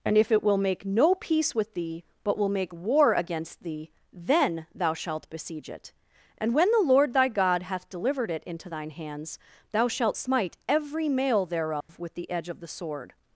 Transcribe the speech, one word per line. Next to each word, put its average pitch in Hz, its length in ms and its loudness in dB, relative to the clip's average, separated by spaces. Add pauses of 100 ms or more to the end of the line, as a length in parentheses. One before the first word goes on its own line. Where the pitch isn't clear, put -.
"And 214 140 4
if 214 140 4
it 214 120 4
will 208 140 4
make 190 280 0
no 240 300 4
peace 320 400 -2
with 214 180 -2
thee, 165 300 -6 (200)
but 208 140 0
will 202 120 2
make 190 240 -2
war 226 400 4
against 170 500 -4
thee, 156 280 -8 (220)
then 175 600 0
thou 165 200 0
shalt 160 360 -6
besiege 156 400 -10
it. - 240 -14 (460)
"And 233 160 0
when 359 160 4
the 453 100 4
Lord 277 320 4
thy 262 140 4
God 185 340 2
hath 180 280 -6
delivered 214 420 -2
it 160 120 -4
into 170 280 -10
thine 156 220 -6
hands, 151 480 -8 (340)
thou 233 160 2
shalt 226 280 0
smite 254 440 -2 (100)
every 302 400 0
male 254 380 2
thereof 156 520 -4
with 170 140 -6
the - 160 -8
edge 170 200 -4
of 147 100 -8
the 165 80 -12
sword. 147 480 -8 (200)